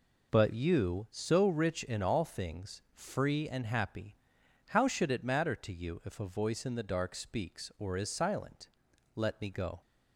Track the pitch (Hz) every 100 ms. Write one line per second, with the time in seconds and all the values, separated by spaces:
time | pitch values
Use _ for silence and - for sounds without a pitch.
0 | _ _ _ 110 107 107 147 170 90 90
1 | 110 - - 170 202 151 165 160 - 107
2 | 95 139 165 - 87 80 101 - _ -
3 | - - 139 147 156 131 110 120 98 -
4 | 101 - _ _ _ _ _ 208 262 -
5 | 156 123 120 135 170 107 - 87 87 82
6 | 101 - 98 104 107 113 135 120 101 92
7 | 92 - - 120 82 - - - 101 92
8 | 104 - 175 175 - - - _ _ _
9 | _ - 110 - 104 98 87 87 _ _
10 | _